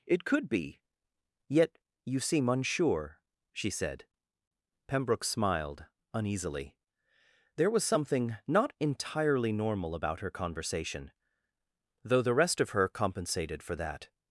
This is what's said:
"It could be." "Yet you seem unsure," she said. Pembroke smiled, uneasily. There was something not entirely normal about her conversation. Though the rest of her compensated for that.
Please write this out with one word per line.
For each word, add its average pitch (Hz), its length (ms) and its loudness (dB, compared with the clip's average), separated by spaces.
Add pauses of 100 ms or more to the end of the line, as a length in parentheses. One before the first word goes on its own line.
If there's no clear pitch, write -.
"It 180 200 2
could 285 240 0
be." 90 300 -4 (680)
"Yet 160 300 4 (280)
you 131 140 -2
seem 131 300 2
unsure," 123 720 0 (320)
she - 160 -4
said. 76 360 -6 (840)
Pembroke 127 360 0
smiled, 80 600 -2 (280)
uneasily. 90 640 -4 (800)
There 165 140 2
was 220 140 2
something 127 540 0 (100)
not 208 320 2
entirely 147 720 0
normal 104 420 0
about 82 280 -2
her 95 100 -4
conversation. 80 800 -6 (920)
Though 123 180 4
the 120 120 2
rest 160 260 4
of 127 120 2
her 95 160 4
compensated 87 760 -2
for - 140 -6
that. 78 340 -8 (220)